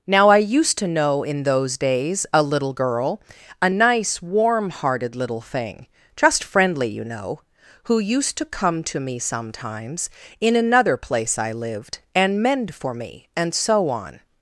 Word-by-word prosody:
Now 195 +2 +7
I 205 - +10
used 260 +10 +3
to 200 - -2
know 145 -4 0
in 145 -1 -5
those 130 -2 0
days 135 +8 -1
a 155 - +7
little 145 -2 -2
girl 130 - -2 0.4
a 185 - +5
nice, 225 +2 +3
warm 215 +3 +1
hearted 125 -6 -3
little 120 -3 -5
thing, 120 -1 -8 0.3
just 310 +1 +4
friendly 180 -11 +2
you 110 +1 -8
know, 115 -4 -9 0.4
who 230 -1 +2
used 235 +6 0
to 310 - -3
come 175 - -2
to 160 - -4
me 130 -2 -6
sometimes 115 +5 -6 0.3
in 225 +2 +3
another 235 - +4
place 115 +1 -2
I 110 0 -3
lived 115 -1 -8
and 190 +3 +3
mend 245 - 0
for 130 -2 -7
me 115 -1 -13
and 170 0 -1
so 210 -5 +2
on. 110 -5 -7
150 Hz, 165 wpm, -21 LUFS, 125-205 Hz, 0.4 s, I